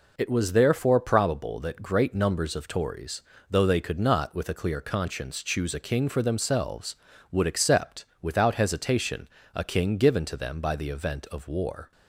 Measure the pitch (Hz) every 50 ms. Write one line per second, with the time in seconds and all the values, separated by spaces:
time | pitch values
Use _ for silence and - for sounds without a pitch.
0 | _ _ _ - 131 - 123 120 107 90 90 113 123 139 156 - - 131 127 123
1 | - - - 107 101 87 78 67 - 58 55 57 71 85 - - - - 95 101
2 | 131 - - 101 101 101 95 82 82 78 - 90 - - - 92 80 65 - -
3 | 62 - - - _ _ - - _ _ 95 98 98 95 92 87 - - 85 85
4 | 107 131 123 78 73 - - 87 - - 85 - - 92 76 71 - - - 101
5 | 90 80 - - 78 65 - - - - - 98 90 82 - 76 - - 117 120
6 | 139 139 - 135 117 120 113 110 - - 139 123 80 - 53 - - - - _
7 | _ - - - - _ - 92 90 82 - - - - 143 - - - _ -
8 | - _ _ _ - 82 - 104 107 117 117 - 110 90 85 78 - - 127 117
9 | - - - - - - _ - - _ _ - 92 - - 95 87 98 107 98
10 | 120 147 135 92 80 - - 71 64 60 73 80 78 78 78 71 73 71 71 69
11 | - 82 71 73 - - - 76 - - 73 90 90 - - - - _ _ _
12 | _